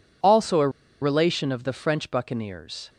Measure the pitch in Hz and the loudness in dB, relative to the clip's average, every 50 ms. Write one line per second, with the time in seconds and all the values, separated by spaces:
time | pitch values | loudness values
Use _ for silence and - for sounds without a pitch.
0 | _ _ _ _ - 190 214 226 208 - 190 160 143 139 - _ _ _ _ _ | _ _ _ _ 4 6 6 6 4 2 2 2 2 2 -2 _ _ _ _ _
1 | 135 147 139 151 165 175 170 - 160 139 131 120 123 131 127 - - 160 151 156 | -2 0 2 4 2 2 0 -2 -2 -4 -4 -4 -4 -8 -8 -4 -2 -2 -2 -2
2 | - - - 127 123 - 123 113 110 101 92 82 76 73 - - - - _ | -4 -4 -4 -4 -4 -4 -6 -6 -6 -8 -10 -12 -14 -14 -14 -14 -14 -16 _